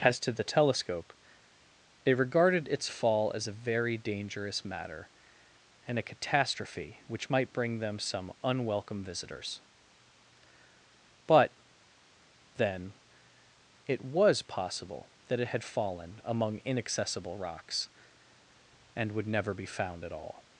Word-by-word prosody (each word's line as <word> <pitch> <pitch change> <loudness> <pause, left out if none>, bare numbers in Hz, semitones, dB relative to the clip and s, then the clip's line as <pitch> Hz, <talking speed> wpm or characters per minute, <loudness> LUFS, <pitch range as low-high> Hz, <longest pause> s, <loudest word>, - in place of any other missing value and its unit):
As 125 0 +6
to 130 - +1
the 115 - -2
telescope, 130 - +3 0.9
it 130 -1 +7
regarded 165 +5 +5
its 140 0 0
fall 110 -2 +3
as 110 - -2
a 110 - -6
very 115 +1 0
dangerous 100 -2 -4
matter, - - -9 0.8
and - - -3
a - - +2
catastrophe - - -1
which 115 +4 -6
might 130 -2 +3
bring 120 -2 -1
them 105 -1 -4
some 95 -3 -3
unwelcome 105 -6 -1
visitors. 90 -2 -7 1.7
But, - - +9 1.0
then, 95 -1 -1 1.0
it - - -1
was 165 - +5
possible - - -6 0.2
that 125 -1 0
it 120 - 0
had 120 -2 -2
fallen 90 +1 -4
among 110 -2 -1
inaccessible 125 -3 -2
rocks, - - -3 1.1
and 110 -3 -1
would 110 -1 -3
never 105 -2 0
be 95 0 -9
found 85 -3 -5
at 85 - -8
all. - - -11
110 Hz, 120 wpm, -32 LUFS, 100-125 Hz, 1.7 s, But